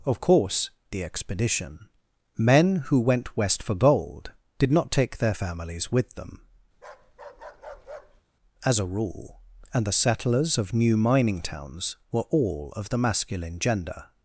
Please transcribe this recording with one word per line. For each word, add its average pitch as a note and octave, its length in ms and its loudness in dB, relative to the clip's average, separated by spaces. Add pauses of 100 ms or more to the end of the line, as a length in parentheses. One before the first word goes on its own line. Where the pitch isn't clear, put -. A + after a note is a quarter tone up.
Of B2+ 160 0
course, C#3 520 2 (200)
the F#2 120 -4
expedition. F2 840 -4 (500)
Men D3 380 6 (100)
who C#3 140 4
went A#2+ 360 0
West G2+ 260 0
for A2 120 -4
gold F#2 580 2 (260)
did C3 120 2
not D#3+ 220 2
take - 260 0
their A2 160 0
families E2+ 600 -6
with A#2+ 240 0
them, - 300 -14 (2250)
as A#2+ 160 0
a F#2+ 60 -4
rule, F#2+ 540 -8 (320)
and A2+ 140 0
the G2+ 60 -2
settlers B2 680 0
of G#2 160 -4
new A2+ 220 4
mining A2 460 2
towns D2 540 -8 (140)
were A#2 200 -2
all F2 460 0
of G2+ 120 -8
the B2 100 -2
masculine F2+ 640 -2
gender. G2+ 460 -2 (180)